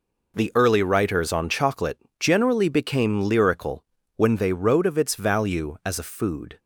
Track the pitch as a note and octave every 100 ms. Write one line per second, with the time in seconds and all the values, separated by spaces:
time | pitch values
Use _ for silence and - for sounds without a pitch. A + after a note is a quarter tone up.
0 | _ _ _ G#2 A2 A#2+ B2 G#2+ F#2 G2
1 | G2+ F#2+ D#2+ E2+ E2 - C#3 - E2 -
2 | _ _ - F#3 B3 A#3 F#3 D3 - C#3
3 | A2 G#2 G2 A2+ G2 E2+ D2+ C2+ _ _
4 | _ - A2 A2 G2 F2+ G2+ D3 F#3 D3+
5 | D3 - G#2 G#2 G#2 F2 D2+ D2+ F#2+ E2+
6 | - - A2 D2+ - -